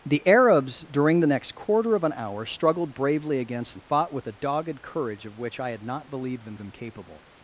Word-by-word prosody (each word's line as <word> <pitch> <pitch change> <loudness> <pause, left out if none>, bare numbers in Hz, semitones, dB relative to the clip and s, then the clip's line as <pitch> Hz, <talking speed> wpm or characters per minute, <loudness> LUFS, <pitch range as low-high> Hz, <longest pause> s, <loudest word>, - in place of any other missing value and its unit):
The 145 0 0
Arabs 175 - +6
during 150 +4 +4
the 165 - +4
next 135 -4 0
quarter 220 +1 +1
of 200 - -2
an 160 - +1
hour 110 -1 -8
struggled 160 +5 0
bravely 145 +1 -1
against 120 -4 -6
and 95 - -17
fought 145 - 0
with 135 -3 -7
a 115 - -8
dogged 145 +4 -4
courage 110 -1 -7
of 105 -1 -15
which 120 +2 -8
I 125 -2 -4
had 110 -2 -11
not 130 +5 -8
believed 130 -4 -8
them 110 -2 -13
them 100 -2 -14
capable. 110 -5 -16
135 Hz, 220 wpm, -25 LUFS, 115-155 Hz, -, Arabs